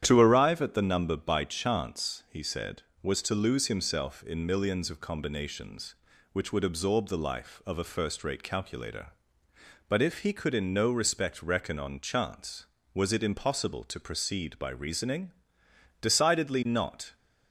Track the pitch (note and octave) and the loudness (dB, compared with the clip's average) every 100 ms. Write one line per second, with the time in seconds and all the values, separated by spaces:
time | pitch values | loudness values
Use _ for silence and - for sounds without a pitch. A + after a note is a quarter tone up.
0 | - B2 A2+ B2 D3 E3 C3 G#2+ G2 F2+ | 8 10 10 10 6 2 0 0 2 2
1 | E2+ D#2 - D#2 C#2+ - B2 G#2 B1+ - | 2 -2 0 0 0 -4 -2 -2 -2 -6
2 | - - _ D#2 D2 - G1+ G1+ _ _ | -8 -8 _ -10 -8 -6 -8 -10 _ _
3 | F#2 G2 - G#2+ A2 C3+ - G2 - D#2+ | -2 0 0 2 2 2 0 -2 0 -2
4 | C#2 - - D#2+ E2+ G2 G2 F#2 E2 D#2+ | -4 -8 -8 -4 -2 0 0 -2 -4 -8
5 | - D#2 D2 D2 C#2+ - G1+ G#1 - - | -8 -6 -4 -6 -6 -8 -12 -14 -16 -18
6 | _ - _ G2 - G#2 F#2 E2 G2 A2 | _ -20 _ -4 -2 0 0 0 2 2
7 | G2 F2 D2 B1 - - - E2 E2+ - | 0 -2 -2 -4 -8 -14 -8 -6 -4 -4
8 | D#2 - D#2 C2+ - F#2+ F#2+ B1+ A1 G#1 | -4 -4 -6 -6 -4 -6 -6 -10 -10 -10
9 | - _ _ _ _ _ - - _ G#2+ | -14 _ _ _ _ _ -20 -20 _ 2
10 | D#3 - G3+ G3+ D#3+ A#2+ F#2+ G2 A2+ B2 | 2 0 -2 0 0 0 0 2 2 2
11 | G#2+ - F2+ - E2 F2+ - D2+ C#2+ C#2 | 0 0 -4 -2 -2 -2 0 -6 -6 -8
12 | - C3 D#2+ - - - - _ _ F#2+ | -4 -2 -2 -8 -14 -16 -18 _ _ 0
13 | G2 A2 G#2+ G2 C3+ C3+ G2 B1 G#1+ - | 2 4 2 2 0 0 -4 -6 -10 -12
14 | - E2+ - G2 D#2+ - C2+ B1+ D2 E2 | -8 -6 -4 -4 -6 -6 -8 -6 -6 -4
15 | B2 D3+ F#3 _ _ _ _ - _ _ | -2 -4 -6 _ _ _ _ -20 _ _
16 | A2 - D#3 E3+ C#3 C3 A#2+ A#2 E2 - | 0 4 4 4 2 0 2 2 0 -6
17 | - _ _ _ _ | -18 _ _ _ _